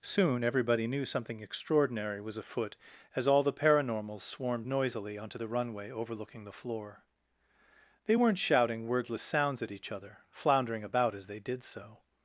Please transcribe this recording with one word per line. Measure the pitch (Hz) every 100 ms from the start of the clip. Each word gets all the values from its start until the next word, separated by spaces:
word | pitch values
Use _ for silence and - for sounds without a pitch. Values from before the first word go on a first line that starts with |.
Soon | - - 175 123
everybody | 120 127 120 117 113
knew | 139
something | 139 135 120 113
extraordinary | 107 - - 151 143 113 107 101
was | 107 107
afoot | - - 107 - - - _
as | - 123
all | 139
the | 139
paraNormals | 135 151 147 135 110 104 104
swarmed | - - 127 120
noisily | 117 135 131 113 101 104
onto | 107
the | - 110
runway | 120 120 104 104
overlooking | 120 113 110 107 117
the | 101
floor. | - 123 113 104 101 _ _ _ _ _ _ _ _ _ _
They | -
weren't | 233 240 185
shouting | - 135 117 113 113
wordless | 123 120 113
sounds | - 151 143 131
at | 113
each | 101 -
other, | 101 98 - _
floundering | - 151 135 117 113
about | 104 123 120 101
as | 95
they | 104
did | 104 127
so. | - - 110 110 _ _